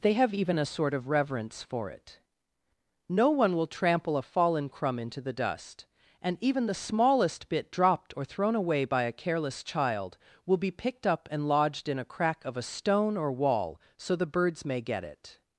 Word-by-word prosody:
They 210 Hz, -2 st, +5 dB
have 255 Hz, -1 st, +4 dB
even 190 Hz, -4 st, +1 dB
a 150 Hz, -, +2 dB
sort 145 Hz, -1 st, -1 dB
of 135 Hz, -1 st, -5 dB
reverence 135 Hz, -7 st, -1 dB
for -, -, -6 dB
it. -, -, -18 dB, 0.9 s
No 220 Hz, +10 st, +5 dB
one 230 Hz, -12 st, +4 dB
will 165 Hz, -1 st, +1 dB
trample 170 Hz, -2 st, +1 dB
a 135 Hz, -, -2 dB
fallen 170 Hz, -4 st, +2 dB
crumb 135 Hz, -2 st, -3 dB
into 120 Hz, +3 st, -7 dB
the 130 Hz, 0 st, -5 dB
dust, -, -, -5 dB, 0.4 s
and 180 Hz, -1 st, -2 dB
even 265 Hz, 0 st, +2 dB
the 200 Hz, -, -1 dB
smallest 230 Hz, -, +2 dB
bit 160 Hz, -, -2 dB
dropped 180 Hz, -2 st, +3 dB
or 140 Hz, -, -4 dB
thrown 205 Hz, +10 st, 0 dB
away 165 Hz, -9 st, +1 dB
by 125 Hz, 0 st, +1 dB
a 120 Hz, -1 st, -1 dB
careless 155 Hz, +1 st, -3 dB
child 110 Hz, -, -2 dB, 0.3 s
will 190 Hz, +1 st, +4 dB
be 190 Hz, 0 st, -2 dB
picked 250 Hz, +5 st, -5 dB
up 165 Hz, -4 st, +1 dB
and 150 Hz, -1 st, -2 dB
lodged 150 Hz, +1 st, +2 dB
in 140 Hz, -, -1 dB
a 125 Hz, -, -7 dB
crack 160 Hz, -2 st, -1 dB
of 130 Hz, -1 st, -6 dB
a 125 Hz, -, -4 dB
stone 205 Hz, -, +1 dB
or 150 Hz, -4 st, -1 dB
wall 135 Hz, +2 st, 0 dB, 0.2 s
so 180 Hz, -, -1 dB
the 180 Hz, 0 st, 0 dB
birds 175 Hz, +1 st, 0 dB
may 130 Hz, -4 st, -2 dB
get 115 Hz, -, -4 dB
it. -, -, -16 dB
160 Hz, 200 wpm, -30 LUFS, 140-195 Hz, 0.9 s, They